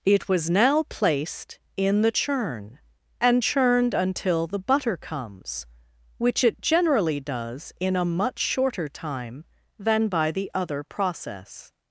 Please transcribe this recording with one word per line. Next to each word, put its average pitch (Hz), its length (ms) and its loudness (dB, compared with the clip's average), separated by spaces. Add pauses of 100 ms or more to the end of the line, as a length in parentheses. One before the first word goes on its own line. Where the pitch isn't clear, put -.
It 202 220 4
was 165 220 0
now 254 340 4
placed - 760 -2 (180)
in 196 240 2
the 220 100 4
churn, 139 720 -4 (400)
and 247 240 4
churned 247 520 2
until 175 520 0
the 196 120 -4
butter 247 380 0
comes, 110 680 -8 (520)
which 240 260 0
it 233 180 2
generally 262 580 2
does 127 600 -6
in 185 180 0
a 180 80 0
much 175 340 0
shorter 254 500 -2
time 131 560 -8 (340)
than 220 280 2
by 160 240 2
the 190 220 -4
other 156 300 -2
process. - 920 -6 (180)